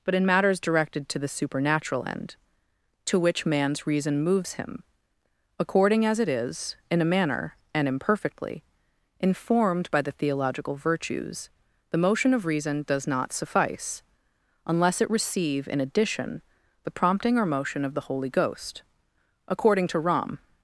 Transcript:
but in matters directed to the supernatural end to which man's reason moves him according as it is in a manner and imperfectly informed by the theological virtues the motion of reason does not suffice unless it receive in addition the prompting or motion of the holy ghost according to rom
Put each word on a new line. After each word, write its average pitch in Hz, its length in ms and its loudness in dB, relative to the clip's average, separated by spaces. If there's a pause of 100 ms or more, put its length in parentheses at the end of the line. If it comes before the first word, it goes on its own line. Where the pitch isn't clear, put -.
but 185 120 0
in 190 100 4
matters 190 340 4
directed 156 500 0
to - 100 -4
the 143 80 -2
supernatural 143 800 0
end - 280 -8 (680)
to 196 140 2
which 170 260 0
man's 143 400 0
reason 147 380 0
moves 185 300 0
him - 300 -10 (760)
according 202 460 4
as 214 120 2
it 226 100 0
is 131 480 -4 (140)
in 170 120 4
a 165 100 4
manner 175 440 0 (180)
and 147 140 2
imperfectly - 760 -2 (560)
informed 185 720 2
by 147 100 2
the 139 100 -4
theological 139 640 -2
virtues 143 760 -4 (420)
the 165 80 0
motion 220 340 4
of 214 140 0
reason 147 380 -2
does 139 220 -2
not 131 280 -2
suffice - 680 -2 (640)
unless 175 360 2
it 214 80 0
receive 156 580 -2
in 143 140 -2
addition - 600 -2 (420)
the - 80 -8
prompting 202 460 0
or 220 80 2
motion 139 380 -2
of 139 100 -4
the 139 140 -6
holy 135 220 -4
ghost - 540 -4 (640)
according 190 400 2
to 165 120 -2
rom 160 400 -2 (240)